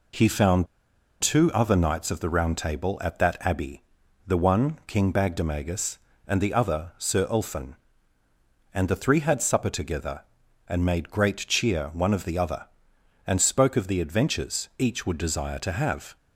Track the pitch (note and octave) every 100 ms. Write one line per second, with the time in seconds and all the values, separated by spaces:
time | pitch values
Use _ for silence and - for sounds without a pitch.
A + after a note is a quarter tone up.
0 | _ - A2 - G2+ F2+ F2 _ _ _
1 | _ _ - D3 E3 G#2+ A2 F#2+ E2 D#2+
2 | - E2 E2+ E2+ E2 D#2+ E2 D2 F#2 G2+
3 | F2 - F2+ - F#2 E2 C2+ C#2 _ _
4 | _ _ - F2+ F2+ G2 C#3+ D#3+ - G#2
5 | G2 G2 G2 E2 D#2+ D2 D2 F#2 - -
6 | _ _ - G2 G2+ A#2+ A2 D#2 F2 -
7 | - G2 F#2 A2+ - D#2+ C2+ - _ _
8 | _ _ _ _ _ _ _ G2 F#2 F#2+
9 | - D#3 D3+ C3+ - A#2 G2+ - C#2+ D2+
10 | C#2 C#2+ _ _ _ _ - F2+ F2 F2
11 | D2+ G#2 G2+ F#2+ - - A#2+ E2 D2 E2+
12 | F#2 G2+ E2+ E2+ F2 D2+ - _ _ _
13 | _ _ - F#2+ - - C3 B2+ G2 F#2
14 | D#2+ G2 C#3+ - B1+ - - - C3 -
15 | - D#2+ E2 D#2 C#2+ C#2 - F2 D3 C#2+
16 | - - _